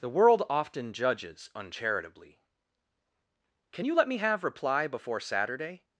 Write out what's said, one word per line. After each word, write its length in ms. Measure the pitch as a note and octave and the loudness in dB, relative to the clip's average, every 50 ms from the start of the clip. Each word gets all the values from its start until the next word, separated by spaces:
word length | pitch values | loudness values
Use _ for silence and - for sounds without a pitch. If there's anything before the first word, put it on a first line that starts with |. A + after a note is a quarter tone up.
The 80 | B2 B2 | -8 -2
world 320 | B2 F3 A3 A#3+ A#3 F#3+ - - | 4 6 8 8 8 6 4 0
often 440 | C#3+ D3 D3+ - - C#3+ A#2+ A2+ G#2 | 0 0 0 -2 -6 -8 -8 -8 -6
judges 580 | - B2 B2+ B2 G2+ - E2+ D#2+ - - - _ | 0 2 2 2 0 -6 -14 -14 -16 -20 -14 _
uncharitably. 840 | A2 G2+ F2+ F2 - A#2 A2 G#2+ F#2+ E2 E2 E2 F2 D2+ D2 D2+ _ _ _ _ _ _ _ _ _ _ _ _ _ _ _ _ _ _ _ _ _ _ _ _ _ _ _ | -12 -12 -10 -10 -4 -2 0 0 -2 -4 -6 _ -20 -20 -20 -20 _ _ _ _ _ _ _ _ _ _ _ _ _ _ _ _ _ _ _ _ _ _ _ _ _ _ _
Can 140 | - - - | -8 -4 -4
you 140 | C#4 E4+ | 2 2
let 120 | E4+ - | 2 2
me 120 | C4 C4 G#3+ | 2 0 -2
have 260 | G3+ A3 G#3+ G3 E3+ | 0 0 0 0 -2
reply 420 | C#3+ - - - C3 C3+ C#3+ D#3 | -4 -4 -2 -2 0 0 0 0
before 340 | D3+ C3 A#2 - B2 A#2 G#2 | -2 -4 -8 -6 -4 -4 -4
Saturday?" 680 | - - A2 G2 G2+ A2+ B2 C3 D#3 E3 F#3 F3+ _ _ _ | -4 -2 -2 -2 0 -2 -4 -8 -8 -12 -12 -16 _ _ _